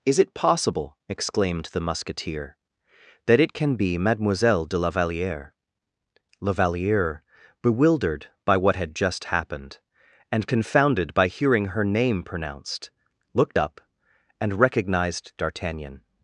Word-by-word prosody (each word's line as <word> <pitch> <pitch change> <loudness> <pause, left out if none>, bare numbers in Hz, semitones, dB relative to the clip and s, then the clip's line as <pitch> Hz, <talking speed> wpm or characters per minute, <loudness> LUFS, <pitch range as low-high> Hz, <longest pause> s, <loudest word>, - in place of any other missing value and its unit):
"Is 135 0 +3
it - - +4
possible," - - +1
exclaimed 90 -6 -2
the 90 - -1
musketeer, 80 -3 -6 0.7
"that 115 - +7
it 155 - +4
can 150 -3 0
be 90 -6 -1
Mademoiselle 105 -2 +2
de 90 +3 -2
la 85 0 +1
Valliere?" 85 -3 -3 0.9
La 100 +1 -1
Valliere, 90 -3 0 0.4
bewildered 120 - +3 0.2
by 100 -1 +5
what 95 +1 +3
had 85 -4 -6
just - - -1
happened, 70 -1 -4 0.5
and 110 -3 -1
confounded 120 - +2
by 95 -1 +5
hearing 115 +1 +2
her 105 +2 -1
name 105 -2 +1
pronounced, 75 -8 -8 0.5
looked - - +3
up - - -1 0.6
and 105 -2 -2
recognized 95 -9 +1
D'Artagnan. 75 -5 -6
95 Hz, 125 wpm, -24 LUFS, 85-110 Hz, 0.9 s, that